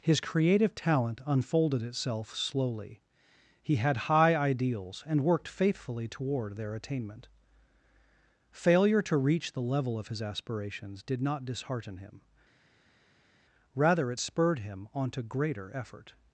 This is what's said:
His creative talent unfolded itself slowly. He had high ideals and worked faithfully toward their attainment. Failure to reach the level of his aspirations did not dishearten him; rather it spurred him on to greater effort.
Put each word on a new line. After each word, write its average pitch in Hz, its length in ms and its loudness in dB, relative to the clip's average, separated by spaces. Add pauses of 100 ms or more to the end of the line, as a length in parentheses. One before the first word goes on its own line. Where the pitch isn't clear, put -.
His 160 180 4
creative 190 540 2
talent 123 540 0
unfolded 139 560 2
itself 117 520 -6
slowly. 113 640 -4 (600)
He 156 140 2
had 127 220 2
high 160 380 4
ideals 127 720 -2
and 151 180 2
worked 165 240 2
faithfully 127 600 -2
toward 120 500 -4
their 107 160 -6
attainment. 113 540 -8 (1200)
Failure 196 520 4
to 165 120 0
reach 147 380 2
the 135 80 -6
level 123 380 -2
of 104 80 -8
his 110 140 -6
aspirations 104 800 -8
did 127 180 -4
not 139 240 -4
dishearten 117 520 -6
him; 98 240 -16 (1500)
rather 147 380 4
it 123 80 -6
spurred 165 420 0
him 101 340 -10
on 135 180 -2
to 123 120 -6
greater 120 520 -4
effort. - 380 -12 (200)